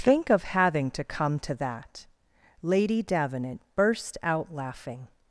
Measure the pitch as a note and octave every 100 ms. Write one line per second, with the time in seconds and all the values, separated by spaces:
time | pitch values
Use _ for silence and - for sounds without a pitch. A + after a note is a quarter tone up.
0 | - D4 - G3+ - F#3 F#3 D#3 C3 -
1 | C#3+ - D3 D3 - C3 C3 A#2 - -
2 | - _ _ _ _ _ E3 F#3+ G#3 A3
3 | G#3+ F3 C#3 C3 B2+ B2 _ - G#3 A3+
4 | - - E3+ D#3+ D3+ D3+ C3 - - B2
5 | B2+ _ _